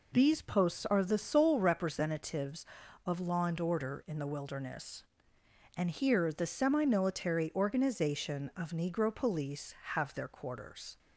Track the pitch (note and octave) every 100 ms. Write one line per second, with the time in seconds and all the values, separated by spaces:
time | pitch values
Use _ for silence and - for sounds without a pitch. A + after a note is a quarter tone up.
0 | _ A#3+ C#4 D#4 - G#3 F3 - - G3+
1 | F#3 G#3 - D4 D#4+ C#4+ F#3 E3 E3 -
2 | D#3 D#3 - D#3 C#3 D#3+ - - - -
3 | - F3 F3 F3 F3 E3+ E3+ E3 C3+ C#3+
4 | - D3+ C#3+ D3 C#3 C#3 C3 B2 - -
5 | - _ _ _ _ _ - - F3 D#3
6 | C4+ G#3+ E3 D3+ E3+ - C4+ D4+ D4+ G#3
7 | F#3+ - F3+ E3 D#3+ F#3+ G3+ B3+ C4+ G#3+
8 | D3+ D3 - C#3+ C#3 - D#3+ E3 F3 F3
9 | A3 G#3+ B3 E3 C#3 C#3+ - - - E3
10 | C#3 - C3 - C3+ A#2+ - - - -
11 | _